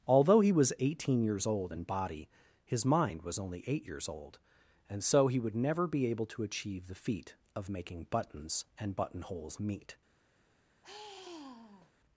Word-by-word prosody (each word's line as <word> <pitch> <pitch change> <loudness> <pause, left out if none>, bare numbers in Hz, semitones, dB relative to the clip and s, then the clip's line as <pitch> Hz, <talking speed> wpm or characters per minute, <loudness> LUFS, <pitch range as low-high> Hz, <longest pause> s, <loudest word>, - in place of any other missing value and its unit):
Although 140 - +9
he 205 -1 +6
was 145 -8 +6
eighteen 135 -3 +1
years 105 -3 0
old 100 -5 -2
in 85 +1 -8
body, 90 -4 -5 0.4
his 125 -1 -1
mind 145 - +3
was 85 0 -2
only 90 -3 -8
eight 145 +5 -2
years - - -6
old, - - -13 0.5
and 100 0 -7
so 140 +3 +7
he 130 0 +1
would 115 -3 -4
never 155 +9 +1
be 150 -6 0
able 115 -1 -2
to 115 - -7
achieve 100 -3 -6
the 95 - -12
feat - - -6 0.2
of 105 -2 -8
making 90 -3 -9
buttons 75 +1 -3
and 100 -3 -7
buttonholes 85 -3 -7
meet. 105 -1 -7
105 Hz, 160 wpm, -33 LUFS, 90-130 Hz, 0.5 s, Although